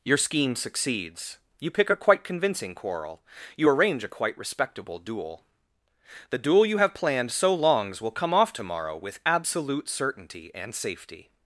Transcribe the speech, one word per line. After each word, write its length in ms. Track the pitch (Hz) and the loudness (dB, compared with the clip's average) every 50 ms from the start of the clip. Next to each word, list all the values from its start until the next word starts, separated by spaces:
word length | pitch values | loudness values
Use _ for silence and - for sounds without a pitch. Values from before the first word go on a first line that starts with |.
| _ | _
Your 140 | 123 139 | 2 2
scheme 380 | 135 - - - 151 143 131 120 | 2 2 0 0 0 0 0 -2
succeeds; 800 | - - 120 - - - 139 120 104 87 82 82 - - - - _ _ _ _ _ | -4 -6 -8 -6 -4 -4 -2 -4 -4 -6 -10 -12 -14 -14 -14 -16 _ _ _ _ _
you 100 | 139 165 | -10 -4
pick 220 | - - 202 - | 2 2 2 2
a 40 | 202 | 2
quite 280 | - - - 196 190 _ | 2 6 4 4 4 _
convincing 500 | - 180 175 180 202 190 - 110 92 87 | -8 -4 -2 -2 -2 -2 -4 -8 -10 -10
quarrel; 480 | - - 101 90 82 78 78 80 _ _ _ - - - - - | -8 -6 -6 -6 -4 -6 -8 -10 _ _ _ -20 -18 -18 -16 -2
you 140 | - 156 | 4 6
arrange 380 | 151 139 139 190 214 160 123 104 | 6 6 6 4 2 2 -2 -6
a 40 | - | -8
quite 280 | - - 117 110 - | -4 -2 -4 -4 -2
respectable 640 | - 101 - - - - - _ - 101 - 82 85 | -6 -10 -10 -4 -4 -4 -4 _ -14 -12 -10 -12 -12
duel; 440 | 85 110 92 87 82 80 80 - _ _ _ _ _ _ _ _ _ _ _ _ _ - - - - _ | -10 -8 -8 -8 -8 -8 -10 -14 _ _ _ _ _ _ _ _ _ _ _ _ _ -20 -20 -20 -8 _
the 100 | - 123 | -6 -2
duel 260 | 117 147 170 202 220 | 2 6 6 6 6
you 120 | 214 214 | 6 4
have 180 | 202 208 190 - | 2 2 2 2
planned 380 | - 180 151 139 127 120 117 - | 0 0 0 2 0 0 -2 0
so 200 | - - 185 190 | 2 2 2 2
longs 480 | 170 151 160 147 113 101 98 95 - | 4 4 4 4 4 0 -4 -8 -6
will 120 | 110 113 - | -6 -6 -4
come 200 | - 170 170 175 | -4 -2 2 4
off 200 | 196 220 214 - | 4 4 2 0
tomorrow 440 | - 104 90 87 82 80 78 78 | -12 -8 -6 -6 -6 -6 -6 -8
with 220 | 80 90 101 - - _ | -8 -10 -12 -12 -4 _
absolute 640 | 160 165 170 165 - - 180 151 139 139 147 - - | 0 0 0 0 -2 -4 -4 -4 -2 -4 -4 -6 -8
certainty 640 | - - 139 135 - 98 90 - - 87 80 82 | -6 -4 -4 -6 -6 -8 -18 -16 -16 -16 -16 -14
and 220 | - 92 92 110 113 | -12 -12 -12 -10 -8
safety. 560 | - - 110 87 - - - - 82 - _ _ _ _ | -6 -6 -6 -8 -8 -12 -18 -18 -18 -20 _ _ _ _